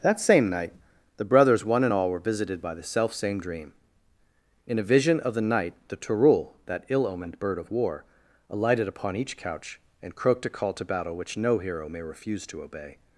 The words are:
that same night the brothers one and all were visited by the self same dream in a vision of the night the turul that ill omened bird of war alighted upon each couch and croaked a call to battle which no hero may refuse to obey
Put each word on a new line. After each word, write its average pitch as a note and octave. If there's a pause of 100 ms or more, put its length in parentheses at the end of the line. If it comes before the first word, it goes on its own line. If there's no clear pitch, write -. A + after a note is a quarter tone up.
that G#3
same C#3+
night F2 (440)
the G#2+
brothers B2
one A#2
and A#2+
all F#2+
were F2+
visited G2
by E2
the D#2+
self A2+
same G2+
dream E2 (920)
in A2+
a G#2+
vision C#3
of A#2+
the A2+
night G#2+ (160)
the -
turul A2 (140)
that F2+
ill C3+
omened F2+
bird G2
of E2+
war G2+ (440)
alighted A2+
upon F#2+
each C3
couch - (200)
and F2
croaked B2
a A#2+
call G2+
to -
battle E2+
which -
no A2+
hero E2+
may E2+
refuse F2+
to D2+
obey D2 (180)